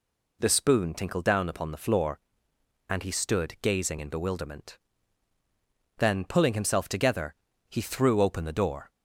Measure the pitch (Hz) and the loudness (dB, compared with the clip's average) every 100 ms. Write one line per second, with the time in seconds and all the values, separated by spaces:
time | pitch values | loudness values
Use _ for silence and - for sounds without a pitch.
0 | _ _ _ _ 113 - - 123 85 80 | _ _ _ _ 0 2 4 4 2 -4
1 | 90 90 87 98 87 - 78 78 - 104 | -6 0 2 2 0 -4 -8 -6 0 2
2 | 78 71 _ _ _ _ _ _ - 95 | 0 -6 _ _ _ _ _ _ -6 -6
3 | 95 - - 101 80 - 110 95 87 76 | -4 -6 0 0 -2 -2 0 0 -2 -6
4 | 73 80 92 90 73 73 - - _ _ | -6 -4 -4 -4 -8 -10 -16 -20 _ _
5 | _ _ _ _ _ _ _ _ _ - | _ _ _ _ _ _ _ _ _ 0
6 | 113 98 92 175 151 107 101 101 - 98 | 2 2 0 2 2 2 0 0 0 0
7 | 131 101 76 _ _ _ _ 120 - - | 0 0 -8 _ _ _ _ -6 -6 2
8 | 131 107 98 - 78 78 92 71 - _ | 4 6 4 2 -4 0 -2 -2 -14 _